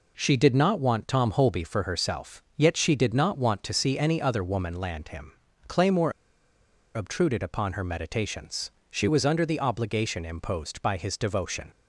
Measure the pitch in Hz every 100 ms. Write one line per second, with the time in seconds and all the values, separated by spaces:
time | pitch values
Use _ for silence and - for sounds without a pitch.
0 | _ - - 135 147 127 160 208 131 113
1 | - 131 120 - 131 92 82 107 98 85
2 | - 87 - - _ - 151 - - 131
3 | 123 120 175 139 120 101 - 101 139 131
4 | 151 165 139 113 90 98 87 87 92 78
5 | - - 76 _ _ _ - - 190 180
6 | 160 - _ _ _ _ _ _ _ 120
7 | 92 - 175 110 92 - 101 92 90 85
8 | 80 113 104 - 73 - - _ _ -
9 | 202 151 131 165 165 156 135 110 113 110
10 | 110 - 82 82 - 90 80 - 107 98
11 | 101 - 107 98 85 - - _